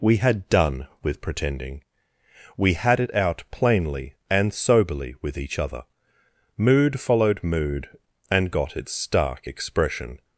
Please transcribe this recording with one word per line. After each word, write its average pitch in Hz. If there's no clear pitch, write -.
We 110
had 110
done 71
with -
pretending. 69
We 95
had 123
it 123
out 92
plainly 78
and 101
soberly 85
with 73
each 69
other. 64
Mood 135
followed 110
mood 73
and 95
got 73
its -
stark -
expression. -